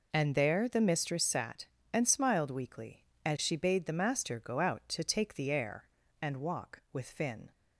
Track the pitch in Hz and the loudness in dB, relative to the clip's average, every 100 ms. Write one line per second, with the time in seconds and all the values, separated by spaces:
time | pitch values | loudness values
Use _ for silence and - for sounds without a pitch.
0 | _ 160 147 139 143 175 240 226 214 165 | _ 0 2 4 4 4 2 4 4 4
1 | - 170 - 135 117 - - _ _ 226 | 0 0 0 0 -4 -10 -18 _ _ 0
2 | 240 - 262 190 143 127 127 - 113 - | 2 4 4 2 0 -4 -8 -10 -14 -16
3 | _ _ 160 151 - 160 185 190 170 160 | _ _ -2 -2 -2 0 2 0 0 -2
4 | 208 262 - 117 - 127 175 113 - - | 0 -2 -4 -6 -4 -2 -2 -2 -6 -6
5 | 160 - 214 - 139 147 107 101 _ _ | -2 -2 -2 -4 -2 -2 -2 -8 _ _
6 | _ _ 151 131 151 156 - - _ 135 | _ _ -6 -4 -4 -6 -8 -20 _ -8
7 | 120 - 147 107 90 _ _ | -8 -6 -6 -6 -14 _ _